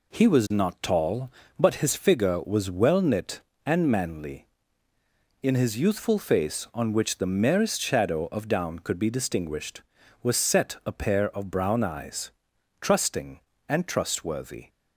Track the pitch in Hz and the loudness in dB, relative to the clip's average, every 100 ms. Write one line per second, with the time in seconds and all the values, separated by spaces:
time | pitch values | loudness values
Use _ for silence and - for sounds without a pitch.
0 | _ - 226 147 104 104 92 - - 87 | _ 4 6 6 4 0 0 -2 0 2
1 | 80 113 131 - _ - 170 - 147 - | 2 -2 -6 -14 _ 2 2 2 -2 0
2 | - 151 98 87 82 104 95 90 123 185 | 2 2 2 0 0 -2 -2 2 2 4
3 | 180 98 - - _ _ - 170 160 107 | 2 0 -2 -16 _ _ -2 0 2 0
4 | 85 80 76 69 _ _ _ _ _ _ | -2 -8 -12 -14 _ _ _ _ _ _
5 | _ _ _ _ 135 131 123 107 185 208 | _ _ _ _ 0 2 2 2 0 0
6 | - 208 - 107 76 - - 113 113 107 | 0 0 2 2 2 -6 -8 -4 0 0
7 | 107 - 92 95 117 190 220 - - 123 | 0 -2 -2 2 2 2 0 -4 0 2
8 | 95 80 80 107 107 104 85 82 - 90 | 2 -2 -4 -6 -2 -2 -2 -6 -6 -2
9 | 107 127 - 107 82 76 - - _ _ | -2 -2 -4 -4 -4 -6 -8 -16 _ _
10 | - _ 123 - - 196 - - - - | -20 _ -2 0 2 2 0 -6 -10 -4
11 | - 101 104 101 98 92 92 117 101 76 | 0 0 0 -4 -4 -2 0 0 -2 -4
12 | 67 - - _ _ _ _ _ - 202 | -10 -12 -12 _ _ _ _ _ 0 2
13 | - - 69 67 _ _ - 151 175 - | 2 -6 -10 -16 _ _ -2 -2 0 -2
14 | 82 - 85 73 64 58 - _ _ | -2 -6 -6 -8 -8 -16 -18 _ _